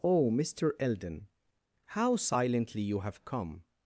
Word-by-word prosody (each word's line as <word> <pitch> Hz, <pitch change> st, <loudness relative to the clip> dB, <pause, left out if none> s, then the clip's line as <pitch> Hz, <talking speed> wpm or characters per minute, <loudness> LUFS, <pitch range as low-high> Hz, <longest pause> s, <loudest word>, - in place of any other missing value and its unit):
'Oh, 170 Hz, -9 st, +5 dB
Mister 150 Hz, +4 st, +1 dB
Eldon! 100 Hz, -, -3 dB, 0.7 s
How 240 Hz, +2 st, +4 dB
silently 120 Hz, -, +1 dB
you 100 Hz, -1 st, -1 dB
have 105 Hz, -2 st, -8 dB
come! 85 Hz, +2 st, -7 dB
120 Hz, 125 wpm, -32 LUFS, 100-150 Hz, 0.7 s, Oh